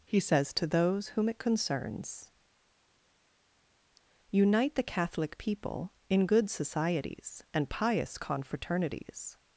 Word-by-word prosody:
He 210 - +3
says 145 -6 +2
to 170 - +1
those 175 +5 +2
whom 215 0 +1
it 230 - -6
concerns," 230 -1 -2 2.0
unite 210 +8 +5
the 260 - +2
Catholic 170 -6 -2
people 205 -4 -5 0.2
in 190 -1 +4
good 215 +2 +4
societies 155 -2 -3
and 150 -3 0
pious 225 0 0
confraternities." 150 +4 -4
190 Hz, 105 wpm, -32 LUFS, 165-215 Hz, 2.0 s, unite